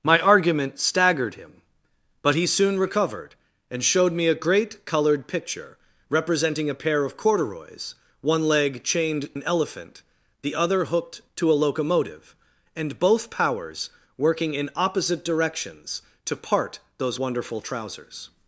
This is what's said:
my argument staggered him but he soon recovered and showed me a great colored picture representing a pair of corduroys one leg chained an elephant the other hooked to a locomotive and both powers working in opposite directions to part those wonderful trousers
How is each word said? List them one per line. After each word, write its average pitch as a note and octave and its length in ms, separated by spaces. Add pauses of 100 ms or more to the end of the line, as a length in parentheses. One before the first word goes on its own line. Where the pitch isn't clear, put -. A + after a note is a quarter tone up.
my D#3+ 140
argument E3 600
staggered E3+ 560
him E2+ 180 (680)
but C#3+ 100
he E3 140
soon G3 320
recovered D#3+ 560 (340)
and B2 140
showed F3+ 300
me E3+ 140
a D#3+ 80
great G3 500
colored D3+ 420
picture - 500 (320)
representing D#3 640
a C3+ 40
pair D3+ 300
of B2+ 120
corduroys A2+ 760 (280)
one D#3 260
leg C#3+ 360
chained D#3 520
an C#3 100
elephant D3 600 (400)
the C#3+ 120
other E3+ 320
hooked E3+ 360 (140)
to E3 140
a D3+ 80
locomotive D3 800 (400)
and D3+ 240
both G#3+ 300
powers G2+ 600 (260)
working D#3+ 380
in C#3+ 220
opposite F3+ 480
directions D#3 800 (240)
to C3 100
part - 420 (200)
those B2 200
wonderful A#2+ 460
trousers - 680 (160)